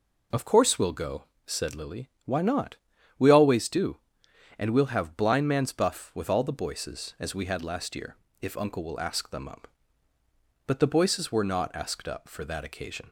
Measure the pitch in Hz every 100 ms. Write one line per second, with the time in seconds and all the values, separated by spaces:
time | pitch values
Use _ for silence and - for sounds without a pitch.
0 | _ _ _ - - 214 262 - 95 78
1 | 73 69 _ _ - - 80 76 78 104
2 | 131 _ - 135 190 277 104 - _ _
3 | _ _ 135 147 147 120 - - 120 -
4 | _ _ _ _ - - 110 120 139 117
5 | 82 80 107 131 147 143 131 - 92 -
6 | - - 82 98 139 139 80 69 - 67
7 | - - - 95 92 90 80 87 - -
8 | - - _ _ 95 - 101 95 80 71
9 | 82 - - 73 67 - - _ _ _
10 | _ _ _ _ _ _ - 135 143 156
11 | 185 - - 113 101 92 80 78 - -
12 | - - - - - 80 73 - 71 -
13 | -